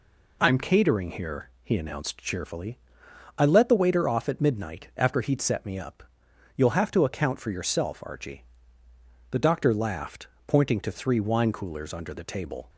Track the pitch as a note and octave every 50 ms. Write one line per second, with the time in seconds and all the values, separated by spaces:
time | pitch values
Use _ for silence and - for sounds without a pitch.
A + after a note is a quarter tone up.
0 | _ _ _ _ _ _ _ _ G#3 E3 C3 B2+ - - F#3 G#3 G#3+ E3+ A#2 G2
1 | F2+ E2 - - F2+ D#2+ D2 D2 - - _ _ _ - A#2+ F2+ D#2 D#2 D2+ D2
2 | C#2+ - - - - - - F#2 D2+ - E2+ E2+ F2+ G#2+ B2 _ _ _ _ _
3 | - - - - - - _ - D3 C#3+ D#3+ G#3 B3 - B3+ F#3 F#3 F3+ F#3 F3
4 | E3+ C#3 A#2 A#2 - - C3 - D3+ D3 B2 G2+ F2+ D#2+ D#2+ D2+ - - _ -
5 | B2+ B2+ - B2+ A2 - C3+ C3 - - A2+ - _ G#2 F#2+ F#2+ E2+ C#2 _ _
6 | - _ _ _ _ _ _ _ _ _ _ - C3 A#2+ - F3+ G#3 - - G3+
7 | D3+ C3 - - D#3 - - - - A2+ F#2+ F2+ E2+ - - E3+ C#3 D#2 D2+ -
8 | - - - B1+ - C#2 C2+ - - - - _ _ - _ _ _ - - _
9 | - - - _ - - - B2 D3+ D#3 E3+ - - C3 A2 G#2 A2+ A2 F#2+ D#2
10 | C#2+ - - - - - _ _ _ - - C#3+ C#3+ C#3 B2 G2+ - G#2 - -
11 | - C3+ B2 A2+ G2+ G#2 A2+ A#2 A#2 A2+ G#2 - G2+ F2+ D#2 D2+ D2+ D2+ - E2+
12 | E2 D#2+ D#2 E2 D#2+ - - G2 F2+ D2 C#2+ B1+ - - -